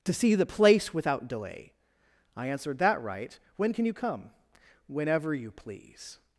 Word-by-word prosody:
"To 180 - 0
see 220 +3 +4
the 185 -3 +3
place 210 0 +5
without 140 -6 -2
delay," 110 -6 -10 0.6
I 125 +3 -7
answered. 140 0 -5
"That - - +3
right; - - -10 0.2
when 215 +3 0
can 230 0 -1
you 230 - -1
come?" 240 - -6 0.6
"Whenever 155 +2 -1
you 115 -6 -7
please." - - -16
155 Hz, 160 wpm, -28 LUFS, 135-210 Hz, 0.6 s, place